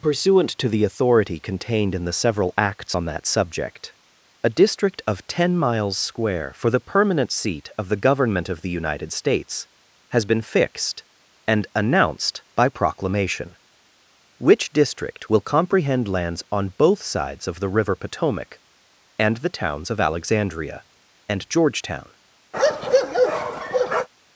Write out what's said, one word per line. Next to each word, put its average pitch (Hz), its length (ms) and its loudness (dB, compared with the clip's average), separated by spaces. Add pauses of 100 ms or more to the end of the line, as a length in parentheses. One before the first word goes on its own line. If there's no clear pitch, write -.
Pursuant 160 560 4
to 135 100 -2
the 107 160 2
authority 107 560 2
contained 104 540 -2
in 87 120 -4
the 85 80 -2
several 101 440 0
acts 101 380 -2
on 90 140 -2
that 76 200 -6
subject, - 680 -4 (500)
a 117 40 4
district 190 600 2
of 101 180 -4
ten 180 300 0
miles 113 420 0
square 87 560 -2
for 117 160 0
the 123 80 2
permanent 190 540 0
seat - 440 -6
of 95 120 -6
the 104 80 0
Government 113 520 2
of 87 120 -6
the 92 100 -4
United 80 400 -4
States - 560 -4 (440)
has 117 140 2
been 110 160 2
fixed - 600 -2 (460)
and 107 260 2
announced 110 720 0 (100)
by 123 140 4
proclamation, 95 880 -2 (800)
which 151 340 4
district - 580 -2
will 107 120 4
comprehend 143 680 0
lands 87 420 -2
on 101 200 -2
both 170 340 2
sides 71 460 -6
of 85 100 -8
the 98 100 -2
river 104 280 0
Potomac - 640 -6 (580)
and 110 180 2
the 127 180 -6
towns 78 360 -6
of 107 80 -2
Alexandria 82 840 -2 (420)
and 98 220 -4
Georgetown. - 640 0 (2250)